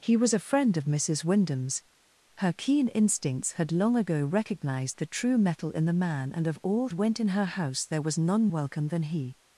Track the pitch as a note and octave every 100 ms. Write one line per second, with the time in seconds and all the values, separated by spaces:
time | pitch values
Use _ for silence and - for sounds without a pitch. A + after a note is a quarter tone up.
0 | - A3+ A#3+ G#3+ - C#4 C4 E3 C#3+ D3
1 | - D3+ D#3+ G#3 F3 C3 C3 - _ _
2 | _ _ _ - F#3 - - C#4+ B3 A3
3 | G#3+ - D3 B2+ - - D#3+ E3 G#3+ A#3+
4 | F#3 D#3 C#3+ G3 A3 F#3 C#3 C3 C3 -
5 | D#3+ - A#3+ B3+ F#3+ D#3+ D#3 - E3 F3
6 | F3+ D3 C3 E3 D#3+ D3+ F#3 A3 B3+ E3+
7 | A3 A3+ G#3+ F#3+ F#3+ F#3+ D3 C3 - D#3
8 | D3+ D3+ E3 G#3 A3 E3 C#3+ - D3 E3+
9 | D3+ E3 B2+ - _